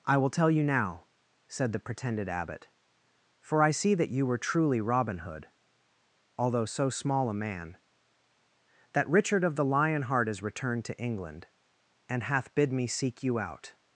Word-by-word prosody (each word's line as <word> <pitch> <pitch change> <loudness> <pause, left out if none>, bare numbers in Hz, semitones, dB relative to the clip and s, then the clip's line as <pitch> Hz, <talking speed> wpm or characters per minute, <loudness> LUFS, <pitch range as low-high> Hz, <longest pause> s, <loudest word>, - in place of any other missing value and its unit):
"I 140 - +5
will 135 0 +3
tell 160 +4 +3
you 155 -1 +4
now," 115 - 0 0.4
said 125 -4 -2
the 110 - -3
pretended 110 -1 -5
abbot, 90 -2 -6 0.7
"for 155 0 +1
I 155 0 +7
see 200 +7 +3
that 165 -4 +1
you 135 +3 0
were 125 -1 0
truly 150 -5 +2
Robin 115 -3 0
Hood, 80 -2 -12 0.9
although 120 -1 +1
so 135 +5 -1
small 135 0 0
a - - -4
man, 95 -5 -6 1.2
that - - +2
Richard 200 +4 +4
of 175 -4 +2
the 150 - +2
Lion 145 +2 +3
Heart 125 -3 +1
is 105 -3 -4
returned 115 +2 -4
to - - -8
England, 95 -9 -7 0.6
and 125 -1 -2
hath 135 0 -1
bid 145 -2 +3
me 125 -2 0
seek 130 +2 -3
you 125 -3 0
out. 100 -5 -9
125 Hz, 170 wpm, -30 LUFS, 110-140 Hz, 1.2 s, I